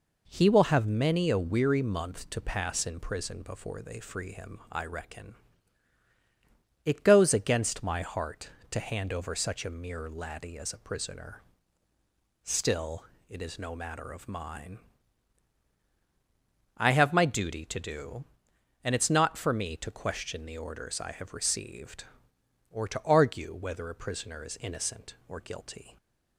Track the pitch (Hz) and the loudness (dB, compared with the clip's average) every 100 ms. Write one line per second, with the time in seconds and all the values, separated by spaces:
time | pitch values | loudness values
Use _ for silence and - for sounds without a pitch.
0 | _ _ - - 185 208 - 143 107 107 | _ _ -18 4 8 8 8 4 4 2
1 | 139 170 170 101 85 110 135 139 127 87 | 4 4 4 2 2 2 4 4 2 -2
2 | 85 90 - - - 101 90 - 90 82 | -4 -8 -8 -6 -4 -2 -2 -2 -4 -6
3 | - 95 - 92 92 95 107 98 - 113 | -6 -6 -6 -8 -10 -10 -10 -10 -10 -12
4 | - 95 92 95 92 98 - 85 82 82 | -8 -8 -8 -12 -14 -16 -10 -8 -6 -8
5 | - - 101 113 _ _ _ _ _ _ | -10 -16 -16 -20 _ _ _ _ _ _
6 | _ _ _ _ _ _ _ _ 156 147 | _ _ _ _ _ _ _ _ -2 4
7 | - 202 185 107 - 120 110 - 95 85 | 10 10 10 4 4 2 2 -2 -2 -2
8 | 85 - 78 - - - - 110 - 110 | -2 -4 -4 -8 -16 -18 -6 -6 -4 -4
9 | 95 87 85 82 - - 95 82 87 85 | -2 -4 -4 -4 -4 -4 -6 -8 -8 -8
10 | 80 80 82 78 87 80 90 - - 90 | -8 -8 -8 -8 -10 -10 -10 -10 -8 -6
11 | - 92 82 - _ _ _ _ _ _ | -6 -10 -14 -16 _ _ _ _ _ _
12 | _ _ _ _ - - - 85 80 80 | _ _ _ _ -4 0 2 0 -2 -8
13 | - - _ 92 85 - 87 85 85 80 | -12 -20 _ -10 -8 -8 -10 -8 -8 -8
14 | - - - 90 78 78 78 98 - _ | -10 -12 -8 -8 -8 -10 -12 -16 -18 _
15 | _ _ _ _ _ _ _ _ _ _ | _ _ _ _ _ _ _ _ _ _
16 | _ _ _ _ _ _ _ - 120 135 | _ _ _ _ _ _ _ 2 6 8
17 | 143 175 170 117 87 78 80 - 87 76 | 6 6 4 2 -4 -4 -6 -8 -6 -8
18 | 71 123 - _ _ _ _ _ 127 123 | -8 -10 -14 _ _ _ _ _ 0 2
19 | - 156 160 - 156 113 90 - - - | 4 4 4 2 0 0 -2 -6 -8 -4
20 | 107 - - 82 80 80 80 - - - | -4 -4 -8 -8 -8 -8 -8 -8 -8 -8
21 | - - 98 - - - 101 - - - | -8 -10 -12 -4 -2 -2 -6 -14 -14 -16
22 | - - _ _ _ _ _ 110 110 - | -18 -20 _ _ _ _ _ -6 -4 -4
23 | - 156 139 - 80 82 92 82 85 - | 6 8 8 2 -10 -6 -6 -6 -8 -8
24 | - 87 - 78 76 - 107 82 - - | -6 -6 -8 -10 -10 -8 -8 -4 -6 -6
25 | - - - 85 - 92 - - - - | -18 -20 -12 -12 -10 -12 -10 -16 -18 -20
26 | _ _ _ | _ _ _